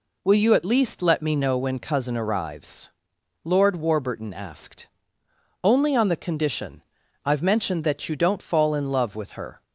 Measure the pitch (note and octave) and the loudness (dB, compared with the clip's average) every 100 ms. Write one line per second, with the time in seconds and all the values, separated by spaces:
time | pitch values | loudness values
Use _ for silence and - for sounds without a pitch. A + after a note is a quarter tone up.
0 | _ _ F#3+ G#3 A3 G#3 F#3 B3+ C4 - | _ _ 2 4 6 4 4 2 0 0
1 | F3 D#3+ D#3 D3+ C3+ B2+ C3 C3 - C#3+ | 2 2 2 0 0 0 -2 -4 -2 -2
2 | B2 A#2+ G#2+ G2+ D#2+ D2+ - - - _ | 0 -2 0 -2 -4 -10 -16 -20 -20 _
3 | _ _ _ _ E3 F#3 G3 F3 D#3+ D#3 | _ _ _ _ -2 2 2 2 0 0
4 | B2+ A#2+ G#2+ F2+ F#2+ D#2 - - - _ | 0 -6 -8 -8 -10 -12 -18 -20 -20 _
5 | _ _ _ _ _ _ F#3+ C4 D4 C4+ | _ _ _ _ _ _ 2 2 2 2
6 | G#3 E3+ - D#3 D3+ - F2+ D2+ _ _ | 2 0 -2 -2 -2 -2 -10 -12 _ _
7 | _ _ C#3 D3 F3+ A3 - F3 D#3 C#3 | _ _ -2 0 2 0 0 -2 -2 -4
8 | - D3 E3+ G3+ - D#3+ D#3 D3+ C#3 C3+ | -6 0 0 0 -2 0 2 0 0 0
9 | A#2 A2 G2 - C#2+ - _ | 0 -4 -10 -8 -10 -12 _